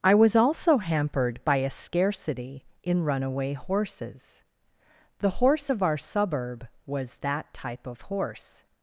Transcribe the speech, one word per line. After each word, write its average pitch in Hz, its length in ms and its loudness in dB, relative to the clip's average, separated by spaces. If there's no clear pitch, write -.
I 196 120 6
was 220 200 6
also 269 440 4
hampered 147 640 0
by 143 120 4
a 135 120 0
scarcity 139 960 -2
in 175 200 2
runaway 135 500 0
horses. - 880 -6
The 196 100 0
horse 269 400 2
of 220 160 0
our 156 140 2
suburb 123 720 -4
was 135 300 -4
that 143 360 -4
type 123 320 -10
of 123 180 -10
horse. 151 600 -6